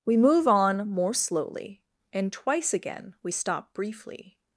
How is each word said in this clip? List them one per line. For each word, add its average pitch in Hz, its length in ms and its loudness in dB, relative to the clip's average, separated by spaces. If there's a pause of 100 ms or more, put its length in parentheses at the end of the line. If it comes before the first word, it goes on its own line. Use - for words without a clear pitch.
We 226 120 4
move 302 300 6
on 202 420 4
more 190 240 0
slowly - 720 -4 (300)
and 196 200 -2
twice 311 420 -4
again 190 480 -8
we 175 100 -6
stop - 440 -6
briefly. 208 640 -10 (180)